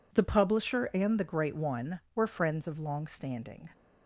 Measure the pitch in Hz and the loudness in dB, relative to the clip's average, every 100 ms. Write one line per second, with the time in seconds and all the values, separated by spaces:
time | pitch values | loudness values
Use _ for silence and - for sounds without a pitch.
0 | _ - 196 214 190 220 - 247 - 190 | _ 2 6 6 6 2 2 -2 0 0
1 | 202 220 170 160 151 151 151 123 135 180 | 2 2 0 0 -2 -2 -2 -2 -4 -8
2 | _ - 220 - 165 160 156 156 151 143 | _ -2 -2 2 0 0 -4 -6 -4 -4
3 | 151 - 135 123 127 - 160 - _ _ | -6 -8 -6 -6 -8 -14 -16 -20 _ _